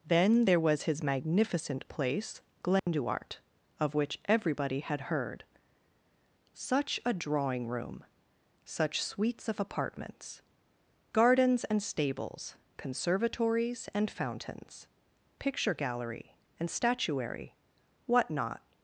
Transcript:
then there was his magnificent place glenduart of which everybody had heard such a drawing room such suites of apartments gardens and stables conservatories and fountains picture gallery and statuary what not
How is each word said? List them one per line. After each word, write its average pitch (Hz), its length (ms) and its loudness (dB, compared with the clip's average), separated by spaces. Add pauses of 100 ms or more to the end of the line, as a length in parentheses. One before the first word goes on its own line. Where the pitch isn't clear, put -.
then 208 400 6
there 185 140 6
was 156 240 4
his 156 200 0
magnificent 156 840 0
place 143 540 -2 (220)
glenduart 160 800 0 (380)
of 147 160 0
which 147 320 0
everybody 147 540 2
had 143 220 -4
heard 127 420 -4 (1080)
such - 520 -2
a 240 80 0
drawing 139 540 0
room - 360 -6 (600)
such - 380 -2
suites - 460 -4
of 214 120 -4
apartments - 800 -6 (720)
gardens 254 520 6
and 214 180 0
stables - 760 -4 (200)
conservatories 226 1200 0
and 208 160 2
fountains - 760 -8 (500)
picture - 360 -2
gallery 120 640 -6 (220)
and 170 120 -2
statuary 139 840 -2 (500)
what 240 240 2
not 120 400 -4 (140)